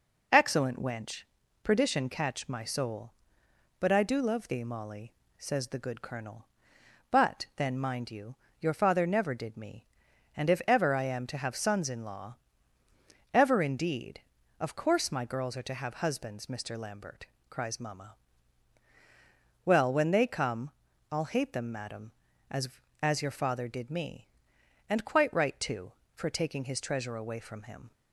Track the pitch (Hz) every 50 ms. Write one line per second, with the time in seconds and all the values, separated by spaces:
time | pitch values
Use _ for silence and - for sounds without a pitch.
0 | _ _ _ _ _ _ - 285 294 - - 160 135 131 123 - - 131 117 113
1 | 107 - - - - _ _ _ _ _ _ _ _ - 214 202 285 - - 151
2 | 131 123 - - 156 135 - - - - 131 113 113 - - - 135 117 110 104
3 | 110 120 _ _ _ _ _ _ _ _ _ _ _ _ _ _ - 180 196 202
4 | 208 196 262 285 262 220 220 240 - - 135 123 117 117 120 113 107 107 104 104
5 | 110 117 _ _ _ _ _ _ - - 151 139 123 - - 127 - 127 117 110
6 | - - 123 117 110 107 107 113 - _ _ _ _ _ _ _ _ - - _
7 | _ _ - 269 254 - - _ - - _ - 143 131 127 131 135 135 127 123
8 | 120 - 113 104 101 113 127 _ _ _ _ _ - 160 151 - 214 190 180 180
9 | 175 170 196 220 208 156 127 117 123 110 104 110 110 104 - 113 _ _ _ _
10 | _ _ _ _ _ _ _ 139 147 156 180 175 - - 247 240 185 143 139 135
11 | 131 131 127 123 123 123 - 135 143 131 123 - - 214 208 196 165 135 123 117
12 | 113 107 98 98 95 107 120 _ _ _ _ _ _ _ _ _ _ _ _ _
13 | _ _ - _ _ _ - 233 285 262 262 208 160 139 135 123 165 175 147 117
14 | 123 110 - - _ _ _ _ _ _ _ _ - - - - - 302 339 339
15 | - - 151 131 123 120 - 131 131 127 120 127 120 - 131 123 131 123 - -
16 | - 160 135 - - 110 104 104 - - 127 117 - - 117 113 113 104 101 101
17 | 101 85 - - - _ _ _ _ _ - - 123 113 113 - 120 107 98 92
18 | 95 104 - _ _ _ _ _ _ _ _ _ _ _ _ _ _ _ _ -
19 | - - - - - _ _ _ _ _ _ _ _ 175 185 156 131 127 131 151
20 | 151 165 185 214 254 247 - - 143 123 117 113 127 147 _ _ _ _ _ _
21 | _ _ 151 151 156 - - 240 277 - - 127 120 117 113 107 104 107 107 104
22 | 107 113 _ _ _ _ _ _ _ _ - 139 131 127 - - _ _ _ _
23 | - 151 151 - 147 139 - - 147 131 123 123 123 120 - 127 120 123 151 175
24 | 151 131 - - - _ _ _ _ _ _ _ _ _ _ _ _ - 202 226
25 | - - - 311 302 - - 170 151 135 - _ - - 120 98 90 101 _ _
26 | _ _ _ - - 160 - - 165 147 - 139 131 127 135 - - - 147 131
27 | 123 123 117 113 110 117 113 117 - - 110 104 104 127 98 - 135 117 _ _
28 | _ _